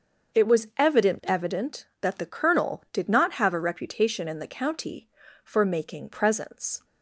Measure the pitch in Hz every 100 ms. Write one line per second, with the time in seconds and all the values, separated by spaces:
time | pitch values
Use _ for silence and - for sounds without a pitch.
0 | _ _ _ 226 220 233 220 - 302 285
1 | 196 - - 185 175 185 269 - _ _
2 | 185 - 165 - 311 330 - - _ -
3 | 175 226 339 - 202 170 170 170 175 -
4 | 220 - 160 156 151 - 277 320 - -
5 | _ _ - - _ 214 196 170 151 151
6 | - - 214 220 - - - - _ _